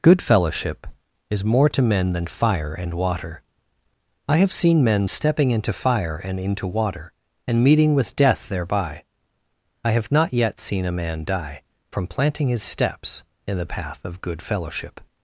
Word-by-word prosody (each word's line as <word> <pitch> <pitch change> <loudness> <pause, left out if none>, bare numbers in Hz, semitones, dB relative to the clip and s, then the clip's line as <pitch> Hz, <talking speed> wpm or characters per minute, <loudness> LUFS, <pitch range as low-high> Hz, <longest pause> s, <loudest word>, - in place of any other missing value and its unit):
"Good 180 +2 +9
fellowship 90 - +1 0.4
is 105 -2 -2
more 125 +8 +4
to 135 - 0
men 95 -6 +1
than 85 -1 -3
fire 85 -5 -1
and 85 0 -6
water. 85 -2 -4 0.8
I 150 +1 +3
have 190 +2 +4
seen 170 -6 +5
men 105 -4 +2
stepping 150 +4 +2
into 110 -2 -1
fire 105 -12 -1
and 95 +3 -6
into 100 +1 -3
water, 95 -4 -4 0.3
and 120 -1 +1
meeting 150 +3 +6
with 135 -5 0
death 140 -4 +3
thereby; 90 -4 -3 0.8
I 115 - +1
have 115 -1 0
not 155 +1 +3
yet 115 -4 0
seen 95 -2 0
a 90 - -2
man 80 -2 -5
die 80 -7 -5 0.3
from 90 - -4
planting 145 +3 0
his 120 -3 +1
steps - - 0 0.2
in 100 -2 -3
the 85 - -4
path - - -9
of 90 +1 -10
good 85 -1 -6
fellowship. 85 -8 -5
100 Hz, 170 wpm, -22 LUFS, 90-125 Hz, 0.8 s, Good